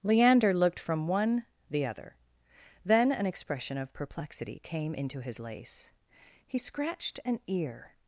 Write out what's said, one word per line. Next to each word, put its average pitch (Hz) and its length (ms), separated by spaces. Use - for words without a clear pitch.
Leander 226 500
looked 175 260
from 160 280
one 220 360
the 147 160
other. - 300
Then 226 280
an 208 140
expression 143 520
of 135 160
perplexity - 680
came 160 320
into 139 280
his 120 180
lace. - 520
He - 100
scratched - 680
an 240 220
ear. 156 440